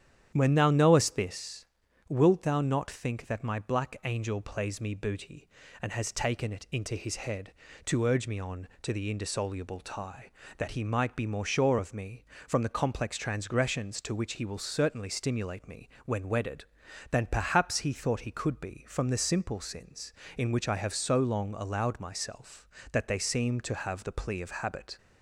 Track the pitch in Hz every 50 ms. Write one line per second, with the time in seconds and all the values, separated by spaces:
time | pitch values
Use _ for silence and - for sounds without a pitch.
0 | _ - _ _ _ _ - 143 135 131 143 151 147 147 147 143 151 160 170 147
1 | - - - - 98 90 - - - - - - - _ _ _ _ _ _ _
2 | _ - 156 123 143 175 190 175 - 151 147 147 143 135 135 139 139 - - -
3 | - 127 117 117 - - 117 107 - 113 107 107 104 - 127 123 135 - - -
4 | - 127 117 117 110 113 107 101 98 - - 107 104 104 101 - 110 104 101 98
5 | - 104 101 98 - - - 151 - _ _ - - - - - - 107 - 117
6 | 113 - - - - 123 120 - - 107 104 95 - _ - 123 104 - 120 98
7 | - 107 - - - 123 107 95 95 - _ _ - - - - - - - 120
8 | 117 120 127 131 - 117 107 98 92 92 92 90 95 - - - - - 110 104
9 | 98 104 107 104 101 - - 107 101 98 98 92 90 - 95 90 - - - -
10 | 95 92 98 - - - _ - - - - - - - - 123 107 104 113 117
11 | 127 120 - - 113 107 104 101 104 - - - 135 135 127 110 95 - - 104
12 | 95 95 117 - _ _ - - - - - 123 113 113 - - 143 135 - -
13 | 123 110 - - - 123 104 104 101 - 117 120 131 123 - 123 107 98 98 -
14 | - - 110 104 113 - - - 120 98 101 98 - - - - 147 156 - 123
15 | 101 95 - - - 139 123 113 101 90 90 95 - - 85 - - - - -
16 | - - 117 101 95 92 107 117 110 92 69 - - _ _ _ - - - -
17 | - - - 123 117 - - 117 104 - - 175 - - - - - 147 127 -
18 | - 131 113 - - 110 - - - 156 131 - - 95 - - - - - -
19 | 131 123 127 117 - - 170 185 185 - 117 95 - - - 85 - - - -
20 | - - _ - - - - - 127 117 117 117 - - 104 95 104 104 - -
21 | - - 131 131 135 120 113 104 101 101 104 - 104 98 101 101 113 120 117 -
22 | 95 87 98 - - - - - - - - - - _ - - - - - 117
23 | - - 104 98 - - - 123 120 120 120 120 - - 113 - - 98 95 92
24 | - 104 - - - - 104 90 87 - - - - 110 - - - - - _
25 | _ _ _ _